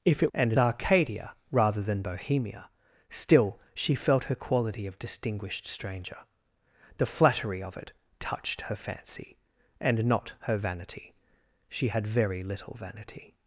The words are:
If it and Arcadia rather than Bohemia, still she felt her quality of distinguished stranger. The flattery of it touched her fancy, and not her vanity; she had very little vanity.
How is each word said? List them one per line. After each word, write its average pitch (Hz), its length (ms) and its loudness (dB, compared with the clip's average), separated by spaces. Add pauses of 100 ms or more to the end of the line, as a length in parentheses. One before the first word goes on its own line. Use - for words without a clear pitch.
If 165 200 4
it 156 100 2
and 120 260 4
Arcadia 120 760 2 (160)
rather 107 300 4
than 98 200 0
Bohemia, 101 680 -4 (400)
still 123 500 6 (160)
she - 180 0
felt 135 300 2
her 135 100 -4
quality 110 540 -2
of 92 100 -10
distinguished - 720 -6
stranger. 95 500 -6 (800)
The 123 80 2
flattery 113 560 2
of 92 160 -10
it - 140 -14 (260)
touched - 440 -6
her - 140 -4
fancy, - 600 -10 (420)
and 117 260 2
not 120 360 0
her 110 160 0
vanity; 90 560 -8 (540)
she - 220 -2
had 107 180 -2
very 104 360 0
little 98 360 -8
vanity. - 560 -14 (120)